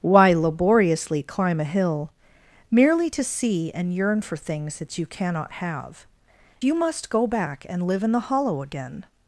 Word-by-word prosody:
Why 190 -1 +8
laboriously 165 -1 +3
climb 180 +1 -2
a - - -1
hill 155 -2 -1 0.6
merely 315 +8 +6
to 280 - -2
see 210 - -2
and 180 +1 -4
yearn 205 +3 0
for 165 - -7
things 150 -1 -7
that 160 +1 -10
you 170 - -3
cannot 175 -3 -5
have, 175 -2 -8 0.6
you 280 +4 +3
must 330 -1 -2
go 230 +2 +2
back 175 - -4
and 180 0 -4
live 190 +2 -1
in 225 0 +1
the 240 0 0
hollow 265 - 0
again? 135 -2 -11
180 Hz, 170 wpm, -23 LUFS, 160-225 Hz, 0.6 s, Why